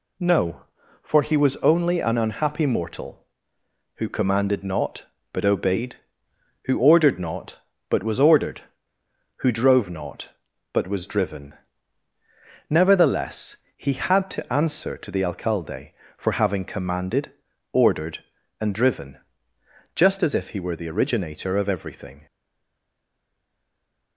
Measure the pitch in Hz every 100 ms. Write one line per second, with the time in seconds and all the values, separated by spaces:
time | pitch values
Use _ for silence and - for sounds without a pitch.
0 | _ _ 180 160 87 80 _ _ _ _
1 | - 151 - 151 143 135 139 170 175 180
2 | - 117 110 107 151 147 147 107 82 -
3 | 67 - _ _ _ _ _ _ _ _
4 | 110 - 98 98 101 98 98 95 143 -
5 | - _ _ 92 101 95 92 98 123 -
6 | _ _ _ _ _ _ - 120 131 165
7 | 151 90 85 87 - - _ _ _ 107
8 | 110 110 147 156 85 - - _ _ _
9 | _ _ _ _ 127 117 131 131 92 82
10 | 73 - - _ _ _ _ 113 95 98
11 | - 101 87 76 71 - _ _ _ _
12 | _ _ _ _ - - _ 156 180 190
13 | 151 90 69 - - - _ _ 139 -
14 | - 190 196 - - 131 160 - 76 71
15 | - 95 90 87 113 104 78 67 - _
16 | - _ - 101 107 98 92 98 90 90
17 | 92 123 143 _ _ _ _ 127 117 82
18 | 80 - _ _ _ _ 107 98 127 123
19 | 71 69 _ _ _ _ _ - _ -
20 | 190 - 160 113 90 101 87 82 82 85
21 | 127 113 82 76 95 98 101 92 82 -
22 | - 71 - _ _ _ _ _ _ _
23 | _ _ _ _ _ _ _ _ _ _
24 | _